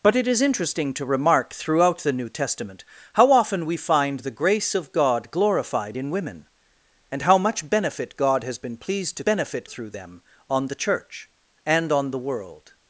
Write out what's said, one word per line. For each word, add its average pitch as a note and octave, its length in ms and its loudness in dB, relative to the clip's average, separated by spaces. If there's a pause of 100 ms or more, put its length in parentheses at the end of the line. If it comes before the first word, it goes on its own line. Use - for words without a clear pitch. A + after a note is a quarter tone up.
But G#3 120 6
it B3 120 2
is A#3+ 140 0
interesting E3+ 540 -2
to C#3+ 100 -6
remark C3+ 480 2
throughout F3 460 2
the D3+ 120 0
New B2+ 160 -4
Testament A2 560 -8 (300)
how B3+ 180 8
often G#3 340 2
we D#3+ 120 -4
find C#3+ 440 0
the C3 100 -6
grace F#3+ 420 0
of F3 180 -4
God B2+ 380 2
glorified C3+ 680 -2
in C3+ 140 -6
women, C#3+ 380 -8 (640)
and - 120 -6
how F#3+ 140 8
much F#3+ 300 0
benefit E3 480 -2
God C3+ 280 2
has B2 140 -6
been A#2+ 200 -8
pleased F#3+ 400 -4
to C3+ 60 -8
benefit E3+ 480 -2
through A2 260 -12
them F#2 320 -14 (280)
on C3+ 160 0
the C3+ 80 -6
Church, - 560 -4 (340)
and D#3+ 260 0
on C#3 200 0
the C3 80 -4
world. G#2 560 -8 (160)